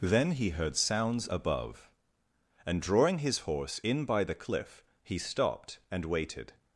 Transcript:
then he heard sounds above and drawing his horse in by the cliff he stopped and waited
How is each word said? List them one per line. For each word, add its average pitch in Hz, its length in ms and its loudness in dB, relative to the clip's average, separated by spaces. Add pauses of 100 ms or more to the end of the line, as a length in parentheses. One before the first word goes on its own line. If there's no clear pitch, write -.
then 113 300 4
he 127 180 0
heard 80 260 -2
sounds 113 540 0
above 65 640 -2 (720)
and 87 160 0
drawing 123 380 4
his 143 200 -2
horse 71 440 -4
in 131 220 0
by 107 200 2
the 87 100 -2
cliff - 500 -4 (180)
he 92 140 -4
stopped - 640 -2 (120)
and 92 140 -2
waited 80 480 -4 (220)